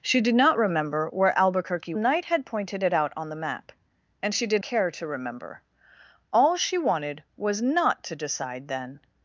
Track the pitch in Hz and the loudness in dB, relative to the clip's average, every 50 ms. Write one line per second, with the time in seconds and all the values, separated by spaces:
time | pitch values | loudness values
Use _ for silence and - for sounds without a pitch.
0 | - - - 254 214 247 233 240 269 269 - 226 226 190 170 160 151 147 147 156 | -2 2 2 2 4 4 4 6 6 4 4 4 2 2 2 0 0 0 -2 -2
1 | 156 - - 185 190 190 - - 190 190 180 185 180 - 185 170 - 175 165 214 | -2 -2 0 2 2 4 4 4 4 4 2 0 -2 -2 -4 -4 -4 -6 -4 0
2 | 220 247 294 349 339 - 339 320 262 - - 214 202 185 202 190 190 180 175 160 | 0 2 0 0 0 -2 -2 -2 -2 -4 -6 -6 -6 -4 -4 -2 0 2 2 2
3 | 151 147 - - 160 156 156 156 160 151 127 - _ - _ _ _ _ _ _ | 0 0 -2 -8 -8 -8 -6 -6 -4 -6 -6 -6 _ -18 _ _ _ _ _ _
4 | _ _ _ _ - 208 202 - 247 208 220 208 202 - 247 226 190 175 - - | _ _ _ _ -4 -4 -2 -2 -2 0 0 -2 -2 0 0 0 0 0 -2 -6
5 | 170 151 147 127 127 120 120 123 - - - - _ _ _ _ _ _ - - | -8 -6 -6 -6 -6 -8 -8 -8 -12 -14 -14 -16 _ _ _ _ _ _ -20 -20
6 | - - _ _ _ _ - 226 262 311 359 339 - - 370 359 320 240 175 156 | -20 -20 _ _ _ _ 4 6 6 6 4 2 -2 -2 -2 0 2 2 0 0
7 | 151 147 143 151 _ _ _ - 202 208 202 208 233 254 302 349 330 233 - _ | -2 -4 -6 -8 _ _ _ -4 -2 -2 0 0 0 0 2 2 2 2 0 _
8 | - - 165 147 151 143 - - 139 127 127 127 139 135 135 131 127 127 139 143 | -6 -10 -8 -6 -6 -6 -4 -6 -6 -6 -6 -10 -8 -6 -6 -6 -6 -8 -12 -16
9 | _ _ _ _ | _ _ _ _